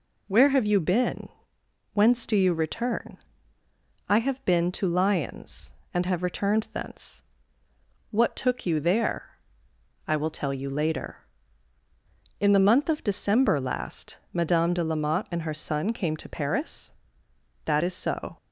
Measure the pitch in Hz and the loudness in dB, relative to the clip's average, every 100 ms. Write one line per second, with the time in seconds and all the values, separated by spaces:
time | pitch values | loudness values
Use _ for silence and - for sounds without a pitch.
0 | _ _ _ 196 277 269 208 202 160 214 | _ _ _ 4 6 4 4 2 4 2
1 | 226 - - _ _ _ _ _ _ - | 2 -2 -10 _ _ _ _ _ _ 2
2 | 220 240 - 208 185 160 160 - 240 220 | 4 4 0 2 2 2 -2 -2 -2 -4
3 | - - _ _ _ _ _ _ _ _ | -6 -18 _ _ _ _ _ _ _ _
4 | - 208 240 254 - 175 175 - 180 170 | 0 0 0 -2 0 2 2 0 0 2
5 | 196 190 127 55 - - - - - 175 | 2 0 -2 -8 -12 -12 -14 -18 -4 -2
6 | 180 170 180 - 202 220 - - - - | 0 -2 -2 -2 0 0 -2 -6 -8 -10
7 | - - _ _ _ _ _ _ _ _ | -14 -14 _ _ _ _ _ _ _ _
8 | _ 208 233 - - 247 185 156 156 214 | _ 0 0 2 -2 0 -2 0 2 2
9 | 185 - - _ _ _ _ _ _ _ | 0 -4 -10 _ _ _ _ _ _ _
10 | - 156 156 - 139 135 139 139 156 151 | -4 -2 -2 -2 -4 -4 -4 -2 -2 -2
11 | - - _ _ _ _ _ _ _ _ | -6 -12 _ _ _ _ _ _ _ _
12 | _ _ _ _ 202 202 196 247 - 302 | _ _ _ _ 2 4 6 4 2 -2
13 | - 190 - 226 254 147 127 - - - | 0 -2 2 2 2 2 0 -4 -6 -10
14 | - - _ 175 170 170 170 175 160 156 | -16 -18 _ -4 2 2 2 0 0 -2
15 | 151 170 - 175 160 151 - 151 185 233 | 0 -2 -2 -4 -4 -4 -2 -2 -2 -2
16 | 165 156 - - 143 190 330 - - - | -2 -4 -6 -6 -2 -2 -4 -10 -12 -20
17 | _ _ _ _ _ _ - 151 175 - | _ _ _ _ _ _ -2 0 0 -2
18 | 165 - - 170 _ | -2 -2 -6 -10 _